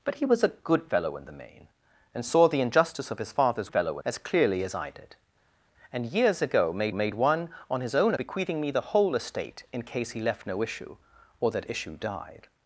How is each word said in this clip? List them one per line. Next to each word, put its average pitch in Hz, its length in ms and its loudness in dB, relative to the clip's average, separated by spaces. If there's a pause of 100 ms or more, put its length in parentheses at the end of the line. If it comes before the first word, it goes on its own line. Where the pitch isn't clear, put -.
But - 120 -2
he - 100 -2
was 240 180 6
a 196 120 2
good - 280 2
fellow 82 340 0
in 69 80 -12
the 73 120 -14
main - 300 -18 (460)
and 120 120 -6
saw 165 220 6
the 151 140 2
injustice 131 500 2
of 113 80 -6
his 107 120 -8
father's 117 400 0
fellow 82 380 0
as 123 140 -2
clearly 104 440 2
as 92 120 -4
I 143 180 -6
did, - 240 -20 (760)
and 120 220 -6
years 214 280 2
ago 98 300 2
made 101 240 -2
made 101 240 -2
one 156 360 0 (200)
on 127 120 -2
his 120 120 -6
own 190 220 4
bequeathing 180 440 -4
me 147 100 -2
the 131 220 -2
whole 202 220 4
estate - 480 -6 (100)
in 120 100 -6
case 120 280 -6
he 110 100 -8
left 110 240 -2
no 98 160 -4
issue, - 360 -6 (440)
or 117 100 2
that 101 200 -4
issue 82 260 -8
died. 82 500 -10 (180)